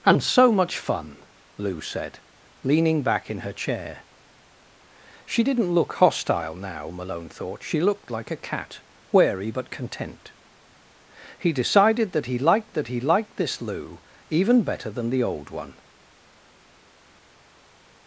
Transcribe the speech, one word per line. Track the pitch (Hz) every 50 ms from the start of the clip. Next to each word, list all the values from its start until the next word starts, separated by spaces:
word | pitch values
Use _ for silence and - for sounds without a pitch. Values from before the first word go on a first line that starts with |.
| -
"And | 208 202 139 -
so | - - 247 254 247
much | 220 196 180 - - -
fun," | - - 113 85 78 76 - - - - _ - _ _ _
Lou | - 104 101 90 78
said, | - - - 87 78 78 - - _ _ _ _ - - _ - -
leaning | 127 147 160 165 160 160 156 127
back | 123 110 101 - -
in | 110 98
her | 95 101 98
chair. | - - - 123 98 85 78 - - - _ _ _ _ _ - - _ _ _ _ _ - - _ _ _ - - - - - - -
She | - - - 226
didn't | 262 269 226 202 175
look | 175 175 147 - -
hostile | - 180 170 - - - - 113 85 80 80 80
now, | 90 95 95 85 78 73 82
Malone | 90 90 92 92 90 85 85 -
thought; | - - 101 90 101 -
she | - - - 151
looked | 165 202 196 - - -
like | 117 110 110 -
a | 165 - -
cat, | - - 110 82 - - - - _ - - _ -
wary | - 190 170 127 101 92 101 113
but | 120 127 123 -
content. | - - 131 113 - - 117 78 - - _ - - _ _ - _ - _ _ _ _ _ _ _ _ _ _ - - - - -
He | - - 175
decided | 147 131 120 - - 202 202 220 226 240 226 185 -
that | 156 127
he | 120 127 120
liked | 131 156 190 226 214 - -
that | 160 127 117
he | 127 120
liked | 117 143 170 214 214 - -
this | - 175 - - -
Lou | 120 107 98 85 73 78 87 - _ - - - - -
even | 156 160 190 208 247 247 180
better | 131 98 - - 117
than | 101 123 113 117
the | 127 127 120
old | 98 87 76 71 76
one. | 80 78 73 71 - - _ - _ _ - _ _ _ _ _ _ _ _ _ _ _ _ _ _ _ _ _ _ _ _ - _ - _ _ _ _ _ _ _ _ _ _ _ _ _ _ _ _ _